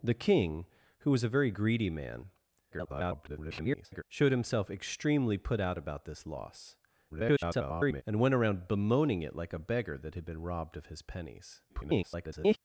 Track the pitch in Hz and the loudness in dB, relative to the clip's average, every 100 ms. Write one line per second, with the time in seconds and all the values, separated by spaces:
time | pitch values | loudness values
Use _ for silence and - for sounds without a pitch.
0 | 113 120 - 185 87 78 85 _ _ _ | 0 2 6 6 4 -2 -8 _ _ _
1 | 151 131 117 131 135 98 107 117 101 80 | 2 4 4 2 2 2 2 4 2 0
2 | 64 58 95 _ _ _ _ - - 69 | -6 -10 -12 _ _ _ _ -8 -6 -2
3 | 90 - - 76 78 - 80 - - - | -2 -4 -8 -8 -8 -4 -2 -2 -6 -14
4 | - - 143 131 117 117 95 98 - - | -12 2 4 4 0 -2 -2 -6 -8 -4
5 | 151 147 120 101 - 113 92 87 76 73 | 2 2 2 0 0 0 0 -2 -6 -8
6 | - 76 - 69 50 - - - _ _ | -10 -12 -10 -8 -10 -14 -20 -20 _ _
7 | _ 78 117 147 85 82 71 80 143 69 | _ -2 2 4 2 0 -2 0 0 0
8 | - 107 131 131 110 95 90 101 104 127 | -2 2 4 4 4 0 0 0 4 4
9 | 156 92 76 76 85 82 78 120 104 69 | 4 0 -2 -6 -6 -8 -2 -2 -2 -8
10 | 78 87 82 80 85 85 78 76 - 78 | -8 -8 -8 -8 -4 -4 -6 -10 -12 -14
11 | - 92 78 50 - - _ - 139 135 | -10 -10 -10 -12 -20 -20 _ -10 0 0
12 | 87 87 80 76 190 220 | 0 -6 -8 0 2 2